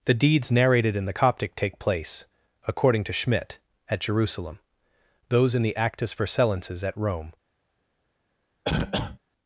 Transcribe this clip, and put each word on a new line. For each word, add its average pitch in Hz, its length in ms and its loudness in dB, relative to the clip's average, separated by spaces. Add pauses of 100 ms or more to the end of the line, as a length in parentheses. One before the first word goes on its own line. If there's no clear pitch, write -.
The 127 100 2
deeds 143 360 2
narrated 120 440 4
in 98 100 -2
the 95 80 -4
Coptic 123 440 0
take 101 220 -4
place, - 480 -2 (420)
according 110 380 2
to - 80 -8
Schmidt, - 460 -2 (280)
at 101 120 -4
Jerusalem, 104 600 -2 (680)
those 123 280 2
in 120 60 2
the 110 140 0
Actus 113 380 -2
Vercellenses 98 720 0
at 98 120 -4
Rome. 87 360 -4 (2250)